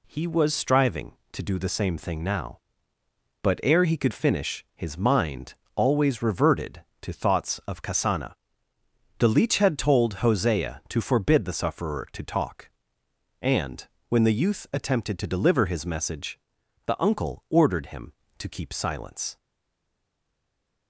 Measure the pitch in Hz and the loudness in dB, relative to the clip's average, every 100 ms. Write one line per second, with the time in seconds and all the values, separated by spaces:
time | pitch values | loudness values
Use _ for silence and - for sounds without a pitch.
0 | _ - 170 165 151 - - 131 131 82 | _ -6 -2 2 2 0 2 4 4 -2
1 | 57 _ _ - 87 92 92 - 98 82 | -10 _ _ -8 -4 -2 -2 0 -2 -2
2 | - 80 87 101 60 - _ _ _ _ | -4 -4 -2 -4 -6 -14 _ _ _ _
3 | _ _ _ _ 101 92 127 165 175 160 | _ _ _ _ 0 2 2 4 2 2
4 | 127 - 151 85 - - _ _ 85 78 | 0 0 0 0 -4 -10 _ _ -8 -2
5 | 110 135 80 65 - - _ - 120 147 | 2 2 0 -6 -12 -18 _ 0 2 4
6 | 143 123 117 92 151 92 64 - _ _ | 2 2 -2 2 2 2 -4 -12 _ _
7 | - 85 104 92 - - - 95 - - | -10 -2 0 0 0 -10 -8 -8 -6 -2
8 | - 85 62 - _ _ _ _ _ _ | 0 -2 -4 -14 _ _ _ _ _ _
9 | _ _ 117 113 226 - 202 151 147 135 | _ _ 4 4 2 4 2 2 2 4
10 | 117 101 120 104 113 104 64 64 _ 117 | 4 2 2 2 2 0 -2 -8 _ -4
11 | - 123 95 151 90 - 85 - 82 73 | 2 0 4 2 2 -4 -4 -4 -4 -4
12 | - - 78 - 65 - - _ _ _ | -6 -12 -4 -4 -4 -8 -20 _ _ _
13 | _ _ _ _ 131 120 69 76 - _ | _ _ _ _ 0 0 -2 -10 -16 _
14 | _ 120 113 107 185 208 - - - 123 | _ 4 4 2 0 -2 -6 -6 -2 -2
15 | - 95 85 90 135 156 92 82 85 80 | -2 -6 -4 2 2 4 0 0 -4 -6
16 | - 76 - - _ _ _ _ - - | -6 -8 -10 -14 _ _ _ _ -6 0
17 | 190 220 76 - _ 160 143 87 67 67 | 0 0 -4 -6 _ 4 4 2 -6 -12
18 | 57 _ _ _ - - 80 - 90 73 | -14 _ _ _ -10 -8 -8 -6 -6 -6
19 | 50 - - - _ _ _ _ _ _ | -10 -10 -12 -12 _ _ _ _ _ _
20 | _ _ _ _ _ _ _ _ | _ _ _ _ _ _ _ _